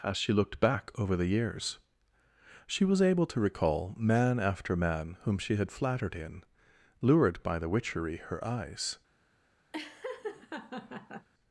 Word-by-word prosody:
As 100 -1 -2
she 115 - +1
looked 105 -1 +1
back - - +2
over 95 -2 +1
the 90 0 0
years 110 +4 -1 0.9
she 200 - +3
was 195 0 +4
able 185 -3 +5
to 145 - -4
recall 90 -3 0
man 120 +2 +3
after 95 -2 -1
man 85 0 -2
whom 105 -3 0
she 105 +4 -1
had 100 -1 -1
flattered 125 -8 -3
in 80 -2 -11 0.6
lured 120 - +5
by 85 -2 -2
the 80 - -5
witchery 85 -5 -2
her - - -8
eyes. 120 +2 -4
100 Hz, 135 wpm, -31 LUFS, 85-120 Hz, 0.9 s, able